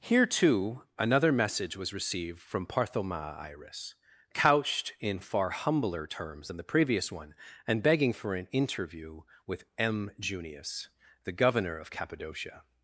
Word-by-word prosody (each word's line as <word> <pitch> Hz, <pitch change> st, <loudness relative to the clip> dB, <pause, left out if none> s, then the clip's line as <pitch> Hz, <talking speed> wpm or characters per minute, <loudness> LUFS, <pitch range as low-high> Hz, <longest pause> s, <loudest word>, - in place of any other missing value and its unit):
Here, 245 Hz, +1 st, +6 dB
too, 115 Hz, -, +3 dB, 0.2 s
another 135 Hz, +9 st, +5 dB
message 110 Hz, -6 st, +1 dB
was 95 Hz, +1 st, -4 dB
received 85 Hz, -3 st, -2 dB
from -, -, -5 dB
Parthoma 75 Hz, -5 st, -3 dB
iris, -, -, -11 dB, 0.4 s
couched 145 Hz, -1 st, +4 dB
in 100 Hz, -4 st, -3 dB
far 95 Hz, -1 st, -1 dB
humbler 110 Hz, -, -1 dB
terms 75 Hz, -2 st, -9 dB
than 95 Hz, -, -9 dB
the 85 Hz, -, -12 dB
previous 125 Hz, -, +3 dB
one, 75 Hz, -4 st, -12 dB, 0.3 s
and 110 Hz, -1 st, +2 dB
begging 150 Hz, -6 st, +5 dB
for 105 Hz, -2 st, -4 dB
an 90 Hz, 0 st, -6 dB
interview 80 Hz, -, -3 dB, 0.2 s
with -, -, -7 dB
M. 110 Hz, -2 st, 0 dB
Junius, 85 Hz, -7 st, -5 dB, 0.4 s
the 95 Hz, -, -6 dB
governor 110 Hz, -7 st, +3 dB
of 80 Hz, -, -14 dB
Cappadocia. -, -, -9 dB
100 Hz, 140 wpm, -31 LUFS, 85-125 Hz, 0.4 s, Here